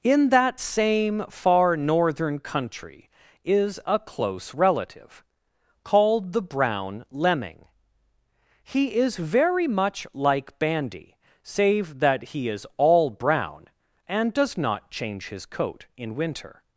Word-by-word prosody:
"In 275 Hz, +3 st, +5 dB
that 255 Hz, -1 st, +4 dB
same 215 Hz, -2 st, +1 dB
far 180 Hz, -1 st, +4 dB
northern 155 Hz, 0 st, 0 dB
country 140 Hz, -4 st, -8 dB, 0.3 s
is 200 Hz, +1 st, +1 dB
a 215 Hz, +3 st, +2 dB
close 95 Hz, -, -6 dB
relative 190 Hz, -, -1 dB, 0.6 s
called 210 Hz, -2 st, +3 dB
the 230 Hz, -, 0 dB
Brown 115 Hz, -, -3 dB
Lemming. 140 Hz, -, -1 dB, 1.0 s
He 270 Hz, -4 st, -1 dB
is 250 Hz, -1 st, +2 dB
very 305 Hz, -, +2 dB
much 200 Hz, -5 st, -1 dB
like 140 Hz, 0 st, -1 dB
Bandy 155 Hz, -, -3 dB, 0.3 s
save 200 Hz, -8 st, 0 dB
that 135 Hz, -5 st, +3 dB
he 130 Hz, -1 st, -6 dB
is 105 Hz, -2 st, -6 dB
all 160 Hz, +2 st, +6 dB
brown 105 Hz, -, -2 dB, 0.4 s
and 220 Hz, +4 st, -1 dB
does 280 Hz, -7 st, 0 dB
not 105 Hz, -10 st, -3 dB
change 105 Hz, -5 st, -7 dB
his 100 Hz, -4 st, -11 dB
coat -, -, -6 dB
in 115 Hz, -3 st, -10 dB
winter. 155 Hz, -2 st, -7 dB
170 Hz, 120 wpm, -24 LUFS, 135-215 Hz, 1.0 s, all